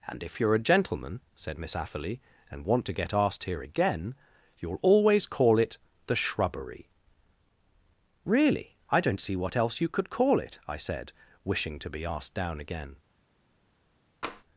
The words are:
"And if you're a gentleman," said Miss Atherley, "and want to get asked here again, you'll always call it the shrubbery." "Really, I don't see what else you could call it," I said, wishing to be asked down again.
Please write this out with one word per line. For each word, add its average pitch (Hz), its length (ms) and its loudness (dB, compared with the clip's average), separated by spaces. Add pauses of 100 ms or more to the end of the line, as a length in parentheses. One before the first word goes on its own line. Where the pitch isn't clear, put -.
"And 62 160 -10
if - 160 -10
you're 110 160 4
a 113 140 0
gentleman," 87 520 0 (140)
said 76 240 -8
Miss 80 160 -4
Atherley, 82 460 -6 (280)
"and 71 160 -10
want 110 200 2
to 95 80 -6
get 87 200 -4
asked 101 300 0
here 85 180 -4
again, 104 540 -2 (440)
you'll 85 220 -6
always 208 460 6
call 113 320 6
it - 180 0 (300)
the 123 80 0
shrubbery." - 720 -2 (1400)
"Really, 269 520 2 (120)
I 156 100 4
don't 110 220 0
see 98 140 -2
what 90 200 -2
else 117 240 2
you 165 100 0
could - 200 -2
call 254 300 2
it," - 180 -8 (100)
I 73 100 -6
said, - 340 -4 (320)
wishing 82 360 -2
to - 100 -8
be 80 160 -8
asked 82 280 -6
down 85 260 -4
again. 73 360 -10 (1600)